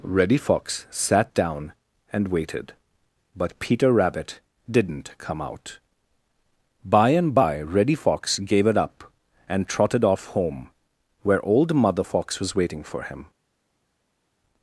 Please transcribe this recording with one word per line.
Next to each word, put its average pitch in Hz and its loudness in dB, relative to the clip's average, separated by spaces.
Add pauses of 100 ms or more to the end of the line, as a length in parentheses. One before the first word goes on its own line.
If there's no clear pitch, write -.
Reddy 95 2
Fox - -2
sat - 0
down 78 -4 (380)
and 104 -2
waited, 80 -6 (640)
but 87 -6
Peter 127 2
Rabbit 95 0 (280)
didn't 95 -2
come 78 -8
out. - -12 (1040)
By 107 4
and 160 0
by 78 2
Reddy 101 0
Fox - -2
gave 101 2
it 107 2
up - -4 (360)
and 95 -2
trotted 113 0
off 95 0
home 73 -4 (520)
where 98 2
old 151 2
Mother 98 2
Fox - -4
was 95 -6
waiting 85 -2
for 73 -10
him. 69 -14 (1400)